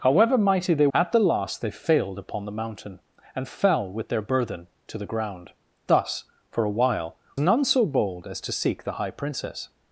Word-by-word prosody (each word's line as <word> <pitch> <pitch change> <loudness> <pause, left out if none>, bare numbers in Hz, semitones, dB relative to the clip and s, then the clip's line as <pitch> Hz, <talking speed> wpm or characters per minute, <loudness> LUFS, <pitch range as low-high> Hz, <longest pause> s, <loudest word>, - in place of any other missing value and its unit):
However 215 - +6
mighty 195 -5 +3
they 150 -2 +5
at 175 - +2
the 230 - +6
last 135 - +1
they 110 - -2
failed 100 - +1
upon 100 +1 -7
the 105 - -7
mountain, 105 -3 -7 0.3
and 130 0 -5
fell 160 - +2
with 110 +4 -6
their 110 - 0
burthen 115 -7 -2 0.2
to - - -7
the 105 -2 -7
ground. 105 -6 -5 0.4
Thus, - - +2 0.3
for 115 - 0
a 105 -1 -2
while, 115 -9 0 0.2
none 195 - +4
so 255 -3 +5
bold 100 - -1
as - - -6
to - - -5
seek - - 0
the - - -6
high - - -2
Princess. 145 -2 -6
120 Hz, 195 wpm, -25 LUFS, 105-170 Hz, 0.4 s, However